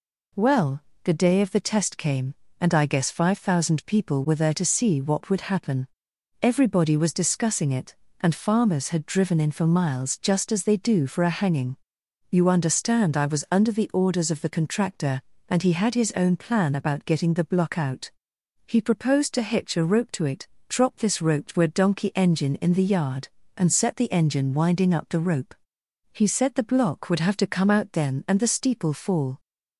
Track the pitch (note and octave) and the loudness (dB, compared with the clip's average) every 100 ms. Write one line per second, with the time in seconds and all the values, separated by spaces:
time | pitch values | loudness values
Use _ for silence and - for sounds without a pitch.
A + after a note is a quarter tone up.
0 | _ _ _ - A#3+ C#4 D3 C3+ _ _ | _ _ _ 0 2 2 0 -4 _ _
1 | - D#3+ F3+ F#3+ G3+ G#3 - G#3+ - - | -4 2 4 4 2 -2 0 -2 -2 -4
2 | D3+ C3+ C3 - - - F3 D#3+ D3 C#3 | -2 -2 -4 -8 -20 -2 2 2 2 0
3 | C3 - E3+ G3+ - F3+ E3 D#3 - G#3+ | -2 0 0 0 0 0 2 -2 0 -2
4 | - C#3 C#3 D3+ D#3 D3+ F3+ - A#3+ C#3+ | 0 -2 0 0 0 0 -2 0 0 0
5 | C#3+ D3+ - F#3+ - F#3+ - C3+ C3 _ | 0 -4 -2 -4 -2 -4 -2 -4 -6 _
6 | _ _ _ _ A#3+ B3 B3 F#3 D#3 D3+ | _ _ _ _ -2 2 2 2 2 2
7 | E3 - F3 - A3+ - C#3+ C3 - _ | 0 -2 -4 -2 -4 -2 -2 -4 -6 _
8 | - _ E3+ - - A3 A#3 D3+ - E3+ | -20 _ -2 0 0 2 2 0 -2 -6
9 | - F#3+ F#3+ E3 D3+ - E3 F3 E3+ B2+ | -2 -2 0 2 0 0 0 2 0 -2
10 | C3 - - G3 - G#3+ A3 G#3 - G#3 | -6 -4 -2 -2 -2 -2 0 0 2 0
11 | C3+ - F3 E3 G3 D3+ B2+ C#3 _ _ | 0 0 -2 0 0 0 -2 -8 _ _
12 | _ _ _ F3+ F3+ F3+ E3 - - A#3 | _ _ _ 2 4 4 2 -2 0 0
13 | F#3 D3 D3 D3+ - F#3 A3 G#3+ G3 F#3 | 0 0 -2 -2 0 2 2 0 -2 0
14 | F#3 F3 E3 D#3+ D#3+ - D#3 - F#3+ _ | 0 0 -2 -2 -4 -2 -4 -2 -4 _
15 | C#3+ C3 _ - _ F3+ F#3 E3 A3+ A#3+ | -4 -4 _ -20 _ 0 2 2 0 0
16 | A3 - F3+ F3+ - A#3 D#3 C#3 D3+ C#3+ | -2 0 0 0 0 0 0 0 -2 -4
17 | - D#3 E3+ E3 E3 F3+ E3 - C#3+ C3 | -2 0 2 0 0 0 0 -2 -4 -6
18 | - _ _ _ _ _ - A3+ A3+ A3+ | -12 _ _ _ _ _ -2 -2 0 -2
19 | B3 C#4+ C#4+ - G#3+ A3 - F3 E3 G#3+ | 0 0 0 -4 -2 -4 -2 -2 2 0
20 | B3 - D3+ C3+ - - _ - B3+ - | 0 -4 -4 -4 -12 -20 _ 0 0 0
21 | G#3+ - D#3+ D3 - - E3 F3 F#3+ G3 | -4 0 0 0 -2 0 0 2 2 2
22 | G#3 - F#3 D#3+ C#3 C#3 F3 F3+ F#3+ F#3+ | -2 0 2 2 0 0 0 2 2 0
23 | C#3 C3 - - - - F3 - A#3 - | -2 -6 -10 -20 -20 0 0 2 -2 -2
24 | A#3+ F3+ D#3 C#3+ C3+ C#3 E3+ F3 F#3 E3+ | -2 2 0 0 -2 0 0 2 2 0
25 | - E3 F3 D3 - - _ _ _ _ | -2 -4 -2 -2 -4 -18 _ _ _ _
26 | _ - G#3 - C4+ - A3 C4 A3 - | _ 0 0 2 -2 -2 0 0 0 -2
27 | - E3 E3 G3+ G3 F3+ G3 G#3 G3+ E3+ | -2 0 0 0 -2 0 2 2 0 -2
28 | C#3+ C3+ - G3 A#3 - C4+ A#3+ D#3+ C#3+ | -2 -4 0 0 0 -2 -2 -2 -2 -2
29 | - F3 C3+ C3+ _ _ _ | -2 -2 -2 -6 _ _ _